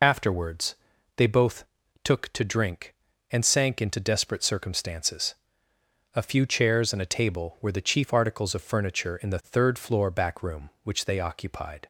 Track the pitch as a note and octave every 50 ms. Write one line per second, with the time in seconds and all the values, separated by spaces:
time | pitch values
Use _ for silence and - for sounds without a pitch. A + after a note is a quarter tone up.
0 | C#3 C#3+ C#3 - - G#2+ F#2 F2 E2+ E2 E2 D#2+ - - - _ _ _ _ _
1 | _ _ _ - A#2+ A2 G#2+ B2+ B2 A2+ - - - _ _ _ _ _ _ _
2 | _ - C#3+ - - - - - A#2 G2 - A2+ A2 F#2 E2+ _ - - _ _
3 | _ _ _ _ _ _ - A#2+ A#2 - - C#3+ C3+ C3+ B2 - A2+ G2+ - A2+
4 | F#2+ - G#2+ - - - G#2+ - - - G#2+ F#2+ - G2+ F2+ - - F#2 E2+ E2
5 | - - E2+ D#2 - - - _ _ _ _ _ _ _ _ _ _ _ _ _
6 | _ _ _ A#2+ - - - C3+ C3 B2 - - B2 A2+ A2+ A#2 A#2 - - G2+
7 | F#2+ - - - A#2 G#2+ F2+ F2+ E2+ E2 - _ - G#2 F#2 F#2+ - - - D3
8 | C3+ - - A#2+ A2+ A2 - - G#2+ F#2+ - G#2 - - - A2 G2+ F#2 - -
9 | - F2+ F2 - - G2+ F#2+ F2 _ - - B2 B2 B2+ B2 - - - A#2+ G#2
10 | G2+ F#2+ E2+ - F2+ F2 - - - F2+ D#2+ D2+ C#2+ D2 _ _ _ A2 F#2+ -
11 | - - G2 F#2+ F2 E2+ - - - F#2 - - - D#2 D2+ D2+ -